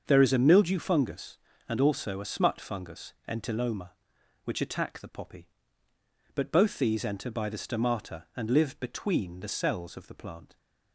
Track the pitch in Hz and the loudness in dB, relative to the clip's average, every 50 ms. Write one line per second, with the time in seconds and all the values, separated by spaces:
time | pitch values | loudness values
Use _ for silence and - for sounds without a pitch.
0 | _ - 143 135 139 117 131 120 123 147 175 202 190 160 190 165 - - - 151 | _ 4 6 6 6 6 6 4 6 8 8 8 6 4 -2 -4 0 0 2 2
1 | 127 - - - - - - _ _ _ _ _ _ - 120 113 135 151 143 - | 2 0 -4 -12 -14 -16 -18 _ _ _ _ _ _ -6 0 4 4 4 2 0
2 | - 107 98 98 101 - - - 185 156 - - - - 107 95 92 87 85 - | -6 -6 -6 -6 -6 -8 -2 0 0 0 0 -2 -8 -8 -6 -6 -6 -10 -14 -14
3 | - - _ _ _ - 113 113 - - 110 113 123 120 110 92 90 87 _ _ | -16 -18 _ _ _ -8 -8 -6 -4 -4 -2 -2 -2 -2 -2 -4 -8 -12 _ _
4 | _ _ _ _ _ _ _ _ _ - 135 - 143 - - - 160 - _ - | _ _ _ _ _ _ _ _ _ -6 -4 -4 -4 -4 -2 -6 -6 -6 _ -14
5 | - - - - 98 - - 87 87 _ _ _ _ _ _ _ _ _ _ _ | -16 -12 -10 -12 -12 -10 -14 -18 -18 _ _ _ _ _ _ _ _ _ _ _
6 | _ _ _ _ _ _ _ - 135 - - 165 214 202 - - 135 113 110 107 | _ _ _ _ _ _ _ -4 -4 2 4 4 4 4 2 0 0 2 2 0
7 | - 110 101 98 - 123 110 117 107 107 104 104 - - 120 110 120 123 120 110 | 0 -4 -4 -4 -6 -6 -4 -4 -4 -4 -4 -6 -6 -4 -2 0 0 0 0 -2
8 | - - 92 82 - _ _ 127 113 110 123 151 156 135 - _ 127 120 - - | -4 -10 -12 -12 -12 _ _ -8 -2 2 4 4 4 2 -2 _ -10 -8 -8 -6
9 | - 208 185 135 95 87 87 92 98 101 - - - 160 117 90 87 85 - 95 | -2 0 0 0 -2 -4 -8 -10 -8 -8 -6 -2 -2 -2 -2 -2 -6 -8 -12 -14
10 | 90 - - - - 101 82 85 90 _ _ _ _ _ _ _ _ _ | -14 -14 -16 -12 -10 -12 -12 -12 -16 _ _ _ _ _ _ _ _ _